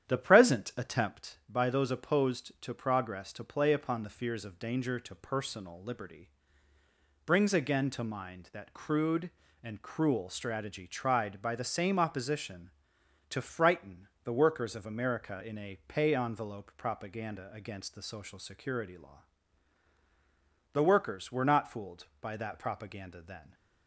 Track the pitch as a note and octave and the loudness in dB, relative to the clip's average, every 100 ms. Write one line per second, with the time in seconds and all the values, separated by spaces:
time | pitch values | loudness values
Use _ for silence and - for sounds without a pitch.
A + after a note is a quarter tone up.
0 | - B2 - G3 B3 A#2 - - - - | 0 -2 10 10 12 4 0 -6 -2 0
1 | G#2 - - - - A2+ B2 C3 C3 B2+ | 0 -4 -18 -18 -6 0 2 2 0 -2
2 | - D3 C3 A#2+ - - - - C3 B2+ | 0 2 2 -2 -10 -14 -10 -6 2 2
3 | A#2 F#2+ G2 - A#2 C#3+ D3 D3 - A#2 | 0 -8 -10 -14 -6 2 4 4 0 -4
4 | G#2 - A#2+ A#2 G2 F2 A2+ B2+ B2 B2 | -4 -4 -4 -4 -8 -8 -4 -2 -2 -4
5 | - - - C3+ C3+ A2 F#2 F2 G2+ A2 | -6 -16 -4 -4 -4 -10 -12 -12 -10 -8
6 | F#2 D#2 - _ _ _ _ _ _ _ | -10 -14 -20 _ _ _ _ _ _ _
7 | _ _ - F3 G3+ F#3+ C3+ C#3 C3+ - | _ _ 2 4 6 4 2 2 2 -2
8 | A#2 G#2 F2+ F#2 E2+ G#2 - - - D3+ | -6 -6 -10 -12 -14 -14 -14 -16 0 0
9 | D#3 E3 F3 _ _ _ A#2 G#2 - - | 2 0 -4 _ _ _ -12 -12 -10 0
10 | D#3+ A#2 F2+ - B2 A2 G#2 F#2 F2+ - | 2 2 -2 -6 -4 -4 -6 -10 -12 -2
11 | C3+ B2 G#2 F#2+ A#2 A#2 B2 - F3+ F#3+ | 2 2 2 -4 -4 -2 -4 0 2 2
12 | E3 C#3 B2 D3 - F2 E2 _ _ _ | 0 0 -4 -4 -6 -14 -18 _ _ _
13 | _ _ _ - - - E3 F3+ G2 F2 | _ _ _ -8 -8 4 4 4 -6 -18
14 | G2 _ - A#2+ D#3 D#3 A2+ A2+ G#2 A2 | -20 _ -4 4 4 4 -6 -6 -8 -4
15 | B2+ A#2 - F#2+ A2 G#2+ G2+ F#2+ - - | -2 -2 -4 -10 -8 -10 -10 -14 -6 0
16 | D3+ C3+ B2 G#2+ G#2+ G2+ - - B2 G#2+ | 2 2 0 -2 -6 -8 -14 -6 -4 -4
17 | G2+ G#2+ A2 G2 F#2+ G#2+ G2+ G2+ - - | -8 -8 -8 -8 -12 -14 -10 -10 -10 -12
18 | - A2 F#2+ G2 - F#2+ - B2+ G2 F2+ | -12 -12 -12 -14 -16 -8 -4 -4 -4 -12
19 | C#2 C#2+ _ _ _ _ _ _ _ _ | -18 -20 _ _ _ _ _ _ _ _
20 | _ _ _ _ _ _ _ C#3+ D#3 G3 | _ _ _ _ _ _ _ 2 6 4
21 | D3+ F#2+ - B2 C3 D3 - A#2+ F#2+ F2 | 2 -8 -6 0 4 4 2 -10 -10 -14
22 | - _ A2 G#2+ G#2+ F#2 A#2+ G2+ G2+ G2+ | -20 _ -8 -6 -6 -4 -6 -6 -10 -12
23 | F#2 F2 E2 F2+ C#2 _ _ _ | -14 -16 -16 -16 -18 _ _ _